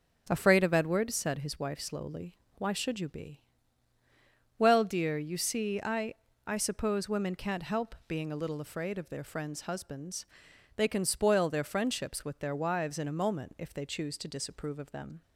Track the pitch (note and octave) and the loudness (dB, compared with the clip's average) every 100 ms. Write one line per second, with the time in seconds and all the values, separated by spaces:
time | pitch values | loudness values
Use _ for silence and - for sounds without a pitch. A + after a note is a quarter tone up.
0 | _ _ - E3+ G3+ F#3+ F3+ E3 D#3 F3+ | _ _ -4 4 8 8 8 4 4 2
1 | A3+ - D#3+ C#3 D3 - C#3 D3 - D3 | 0 0 -2 -2 -4 -4 -6 -4 -6 -6
2 | D3 D#3+ F3 _ _ - - - - A3 | -6 -8 -10 _ _ -4 -2 0 -2 -2
3 | D#3+ - D#3 D3 _ _ _ _ _ _ | -4 -6 -12 -16 _ _ _ _ _ _
4 | _ _ _ _ _ _ A3+ A3+ G#3 F3+ | _ _ _ _ _ _ 8 8 6 0
5 | D#3+ D3+ D3+ F3 - A#3 G#3 G3+ G#3+ A3+ | 0 0 -2 -2 -2 0 -2 -2 -2 -2
6 | A3 - _ _ - G#3 - G3 G#3+ G3+ | -4 -8 _ _ -6 -2 -2 0 0 0
7 | G3 G#3 F#3+ F#3 G3+ F#3+ D#3 A3 A#3 - | 0 0 0 -2 -4 -4 -2 -2 -2 -10
8 | _ D#3+ D#3 D3+ D#3+ D3+ D3 E3 F3 G3 | _ -4 -2 -4 -4 -4 -6 -6 -4 -4
9 | D#3+ C#3+ C#3+ D#3+ D3+ D3+ - F3+ - C#3 | -6 -10 -6 -6 -6 -6 -6 -6 -6 -10
10 | E3 - - - - - - - G#3+ G3+ | -8 -10 -12 -20 -20 -20 -14 -2 0 2
11 | F#3 - G#3 G3+ E3+ D3+ D3 G3 B3 - | 0 4 6 6 4 0 0 0 0 -2
12 | - - D3 - C#3+ C#3+ E3 F3+ D#3 D3 | -4 -6 -8 -4 -4 0 0 0 0 -2
13 | D3 D#3+ G3+ F3+ G#2+ - E3+ - C#3+ - | -2 0 0 0 -6 -8 -8 -6 -6 -4
14 | D3 - D#3+ C#3 - - D3+ D3 C#3+ - | -4 -6 -8 -6 -8 -6 -6 -6 -8 -10
15 | C#3+ D#3+ _ | -10 -12 _